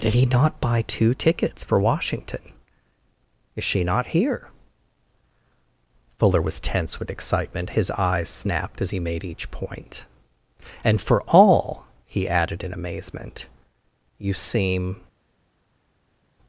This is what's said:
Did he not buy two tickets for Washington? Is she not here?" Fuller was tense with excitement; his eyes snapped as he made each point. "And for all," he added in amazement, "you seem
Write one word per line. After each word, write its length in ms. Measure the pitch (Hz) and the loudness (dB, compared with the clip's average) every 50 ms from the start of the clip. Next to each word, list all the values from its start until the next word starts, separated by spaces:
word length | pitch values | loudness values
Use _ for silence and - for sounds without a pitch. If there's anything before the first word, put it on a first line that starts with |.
Did 140 | - 107 107 | 0 2 4
he 100 | 123 127 | 4 4
not 340 | 120 127 123 143 156 - - | 4 4 4 2 2 0 -2
buy 240 | - 120 120 117 113 | -2 0 0 0 2
two 260 | - - - 113 113 131 | 0 2 2 4 2 2
tickets 500 | - - 165 175 - 220 - - - - | 2 2 0 2 2 -4 -4 -4 -8 -4
for 160 | - 107 98 | 0 2 2
Washington? 640 | 98 110 139 165 - - - 117 - - - - - - - - _ _ _ _ _ _ _ _ _ _ _ _ _ _ _ _ _ _ _ | 4 2 0 0 -2 -6 -6 -6 -6 -8 -10 -10 -10 -16 -20 -20 _ _ _ _ _ _ _ _ _ _ _ _ _ _ _ _ _ _ _
Is 80 | 107 - | -6 -6
she 200 | - - 98 87 | -2 -2 0 0
not 240 | 87 92 120 127 | 0 0 -2 -2
here?" 400 | - - 160 226 294 247 - - - - - _ _ _ _ _ _ _ _ _ _ _ _ _ _ _ _ _ _ _ _ _ _ _ _ _ _ _ _ _ _ _ | 0 0 0 0 0 -2 -6 -8 -18 -20 -20 _ _ _ _ _ _ _ _ _ _ _ _ _ _ _ _ _ _ _ _ _ _ _ _ _ _ _ _ _ _ _
Fuller 240 | _ 117 101 90 85 | _ 2 4 4 2
was 180 | 82 85 82 - | 0 0 -4 -2
tense 400 | - - - 95 85 - - - | -2 0 0 -2 -2 -4 -6 -8
with 120 | - - | -8 -10
excitement; 600 | - - - - 95 90 85 - - 85 87 87 | -6 -2 0 0 0 0 -2 -6 -8 -8 -8 -2
his 200 | - 113 95 - | -2 0 0 0
eyes 360 | - - 98 90 90 90 85 | -2 0 0 0 0 0 0
snapped 540 | - - - - 101 85 82 87 85 - - | 0 0 0 0 -2 -2 -2 -4 -6 -6 -6
as 80 | 98 - | -6 -4
he 100 | - 92 | -4 -4
made 240 | 85 85 85 82 90 | -4 -4 -4 -6 -6
each 280 | 90 82 - - - | -8 -10 -10 -12 -10
point. 540 | - - - - - - - - - - - _ _ _ _ _ _ _ _ _ _ _ - - - - - | -8 -10 -8 -10 -10 -14 -12 -12 -12 -12 -12 _ _ _ _ _ _ _ _ _ _ _ -20 -20 -20 -2 0
"And 160 | 117 107 107 | 2 2 2
for 200 | - - 123 104 - | 2 2 2 2 2
all," 580 | - - 180 208 208 180 - - - - - - _ _ _ _ | 6 8 8 8 8 6 4 2 -2 -10 -12 -14 _ _ _ _
he 220 | _ - 101 - 92 | _ -4 -4 -2 0
added 340 | 87 87 85 82 87 92 - | 0 0 0 -2 -4 -8 -8
in 80 | 90 | -8
amazement, 760 | 92 85 85 87 90 87 - - - - - - - - - - - _ _ _ _ _ _ _ _ _ _ _ _ | -8 -8 -8 -8 -6 -6 -6 -6 -8 -8 -14 -12 -14 -14 -16 -16 -20 _ _ _ _ _ _ _ _ _ _ _ _
"you 140 | _ - 98 | _ -6 -2
seem 720 | 98 - - - - 113 95 92 92 92 92 92 95 - - _ _ _ _ _ _ _ _ _ _ _ _ _ _ _ _ _ _ _ _ _ _ _ _ _ _ _ _ | 2 2 2 4 4 2 0 0 0 -2 -2 -4 -6 -10 -14 _ _ _ _ _ _ _ _ _ _ _ _ _ _ _ _ _ _ _ _ _ _ _ _ _ _ _ _